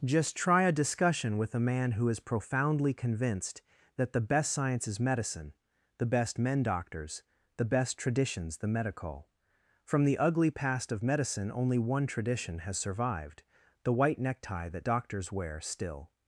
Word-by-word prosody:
Just 150 +4 +2
try 180 0 +6
a 185 - +6
discussion 150 - +2
with 110 0 -2
a 120 - 0
man 125 +1 +1
who 120 +2 +1
is 115 -2 -1
profoundly 140 +6 +1
convinced 120 -5 -2 0.4
that 130 -2 -1
the 125 - +2
best 145 +7 +2
science 130 -5 0
is 105 -1 -5
medicine, 110 - -1 0.5
the 120 - +1
best 120 -1 +1
men 130 +3 +2
doctors, 85 -8 -4 0.4
the 120 - +1
best 130 +1 +1
traditions 115 - -1
the 105 - -5
medical! 95 -10 -4 0.6
From 150 -2 +3
the 140 -1 +4
ugly 165 +1 +4
past 130 -5 -2
of 115 -2 -3
medicine 125 -7 0
only 125 +1 +1
one 135 +4 +1
tradition 115 -8 -3
has 95 +2 -4
survived, 95 -7 -3 0.4
the 125 - +2
white 140 +5 +4
necktie 110 -9 -4
that 85 - -9
doctors 115 -6 -2
wear 85 -5 -5
still. 85 -1 -7
120 Hz, 160 wpm, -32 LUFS, 100-135 Hz, 0.6 s, try